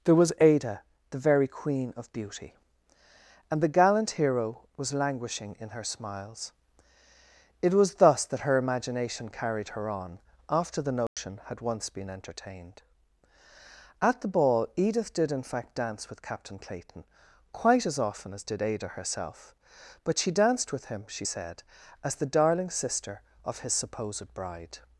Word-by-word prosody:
There 165 -2 +7
was 175 +1 +7
Ada, 145 -9 +6 0.3
the 140 - -6
very 140 -1 +5
queen 130 -3 -4
of 120 0 -13
beauty. 105 -3 -10 1.0
And 155 0 0
the 165 -3 +2
gallant 200 +4 +6
hero 125 -7 -1
was 140 0 -4
languishing 120 -7 -3
in 110 -1 -12
her 115 -1 -10
smiles. 100 0 -8 1.1
It 180 +1 +4
was 200 -1 +6
thus 145 -8 +8
that 135 - -5
her 135 -2 +3
imagination 125 -2 -2
carried 110 -2 -4
her 110 0 -5
on, 90 -3 -8 0.3
after 160 +1 0
the 140 -4 -3
notion 100 -5 -5
had - - -10
once 115 -3 -4
been 95 0 -11
entertained. 95 -1 -14 1.2
At 245 +4 +3
the 220 - -3
ball 130 -11 +4
Edith 220 +3 +1
did 160 -3 0
in 130 -2 -4
fact 125 -2 -8
dance 115 -4 -5
with - - -16
Captain 95 -1 -11
Clayton 90 -3 -14 0.5
quite 240 0 +4
as 150 -6 -2
often 105 -2 -3
as 100 0 -11
did 105 -1 -6
Ada 105 -1 -2
herself, - - -7 0.5
but 165 - 0
she 185 - +3
danced 225 +4 +3
with 140 - -6
him, 105 -4 -9
she - - -8
said, - - -5 0.4
as - - -2
the 150 - -2
darling 165 +6 +3
sister 120 -9 -3 0.2
of - - -6
his - - -5
supposed 105 -2 -3
bride. 85 -3 -10
125 Hz, 160 wpm, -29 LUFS, 105-160 Hz, 1.2 s, thus